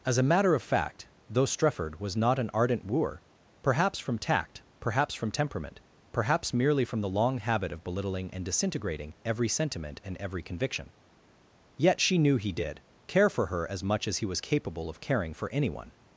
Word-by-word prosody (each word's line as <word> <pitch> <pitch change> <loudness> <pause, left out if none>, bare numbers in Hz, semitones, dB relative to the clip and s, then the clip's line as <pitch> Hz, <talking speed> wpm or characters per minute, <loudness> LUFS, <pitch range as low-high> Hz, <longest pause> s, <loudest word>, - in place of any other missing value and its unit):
As 130 -1 +2
a 130 - +5
matter 175 +5 +6
of 130 - -2
fact, - - -1 0.2
though 130 +2 +4
Strefford 90 - 0
was 100 -1 -4
not 120 +4 +4
an 115 -4 -1
ardent 120 0 +2
wooer - - -1 0.4
perhaps - - +2
from - - -3
tact, - - -1 0.2
perhaps - - +1
from 115 - -3
temperament, 120 - -3 0.3
perhaps - - +1
merely 135 +2 +4
from 115 -2 -2
the 100 - -2
long 120 +7 +2
habit 110 -5 0
of 85 +1 -10
belittling 95 0 -4
and 95 -1 -8
disintegrating 80 - -1
every 115 0 0
sentiment 85 - -2
and 95 -3 -9
every 95 -2 -6
conviction 90 -2 -4 0.8
yet 180 +5 +5
she 185 - +5
knew 145 -4 +6
he 105 -4 -4
did - - -5 0.3
care 200 +3 +6
for - - -1
her 85 -1 -3
as 100 -1 -6
much 105 +1 0
as - - +1
he 110 - -2
was 90 -3 -1
capable 85 - -2
of 80 - -10
caring 100 - -1
for - - -6
anyone. - - -3
110 Hz, 190 wpm, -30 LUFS, 90-130 Hz, 0.8 s, matter